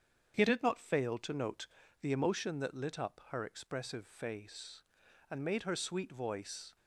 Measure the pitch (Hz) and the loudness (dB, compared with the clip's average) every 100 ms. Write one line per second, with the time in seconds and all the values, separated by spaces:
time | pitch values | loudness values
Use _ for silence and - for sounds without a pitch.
0 | _ _ _ - 208 247 247 - - 151 | _ _ _ 6 6 8 4 2 2 2
1 | 123 120 - 147 113 - - - - _ | 4 0 -2 0 0 -2 -12 -14 -20 _
2 | 147 135 160 202 - 151 135 131 135 - | 0 4 4 4 -2 -2 -2 -2 -4 -2
3 | 113 - - 131 107 - - 131 123 123 | -6 -6 -6 -4 -4 -8 -6 -6 -4 -8
4 | 101 - 120 107 104 - - - _ _ | -10 -6 -6 -4 -8 -14 -14 -16 _ _
5 | - - _ 143 151 214 190 175 - 180 | -20 -20 _ -4 -2 -2 0 -2 -2 -2
6 | - 127 120 101 101 - - _ | -4 -4 -2 -2 -4 -12 -12 _